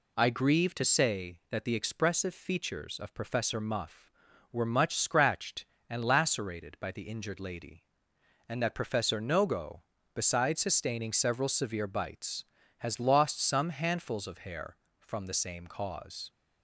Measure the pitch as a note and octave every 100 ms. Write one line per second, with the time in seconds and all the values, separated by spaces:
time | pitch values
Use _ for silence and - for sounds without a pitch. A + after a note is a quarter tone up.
0 | _ - A#2+ A#2+ C3+ D#3 F3+ - C3 -
1 | A#2+ G2 F2+ F2 _ A2 - A2+ - -
2 | D#3+ E3+ F#3 - - F3+ - D#2+ - -
3 | - - G#2 B2 - A2+ G#2+ G#2 D#2+ -
4 | - _ _ _ _ A#2 A#2 A#2+ D#3+ -
5 | - D#3+ C#3 F#2+ - - - _ _ A#2+
6 | A#2+ C3+ D#3+ - G2+ E2+ E2 - F#2+ G2
7 | G2 A2+ G2+ F#2 F#2+ F2 C#2+ E2 _ _
8 | _ _ _ _ - B2 A2+ - A#2+ B2
9 | - G#2+ A2+ E3+ G3+ G2+ D2+ F2 _ _
10 | _ - - B2 C3 D#3+ G3 - C3 A#2
11 | A2+ - B2 A#2+ C3+ - B2 A2 G#2 G2+
12 | F2 - - - - _ _ _ A#2+ A2+
13 | B2 C#3+ D3+ - - C3+ E3 C#3 E3 F3
14 | - A2 G2 F2 G2 E2 D#2 - _ _
15 | - A2 F#2+ - F#2 F2 E2+ - G2+ D#2+
16 | - - - _ _ _